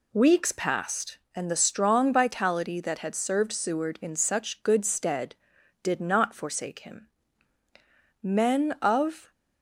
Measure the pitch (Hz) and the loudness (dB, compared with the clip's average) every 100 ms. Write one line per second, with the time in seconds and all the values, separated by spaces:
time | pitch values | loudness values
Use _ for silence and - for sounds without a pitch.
0 | _ 208 269 349 - - - 127 - - | _ 4 6 6 2 -4 -2 -2 -4 -10
1 | - - _ 185 175 170 - - 196 226 | -10 -16 _ -8 -4 0 0 2 4 4
2 | 269 254 247 - 185 170 170 175 170 156 | 4 2 2 0 -2 0 -4 -4 -4 -6
3 | 160 - - 190 220 - - 160 160 160 | -6 -6 -2 0 0 -2 -4 -2 -4 -6
4 | 175 156 - 208 220 - - 214 202 - | -8 -4 -2 -2 -4 -4 2 2 2 -2
5 | 175 139 127 - _ _ _ _ 190 175 | -2 -2 -6 -12 _ _ _ _ -4 -2
6 | 170 202 220 - 151 - - - - - | 2 2 2 -2 -8 -6 -8 -12 -18 -20
7 | _ _ _ _ _ _ _ _ _ _ | _ _ _ _ _ _ _ _ _ _
8 | _ _ 190 196 233 269 302 - 202 240 | _ _ -2 2 2 2 0 0 2 2
9 | 311 320 - _ _ _ | 0 -4 -20 _ _ _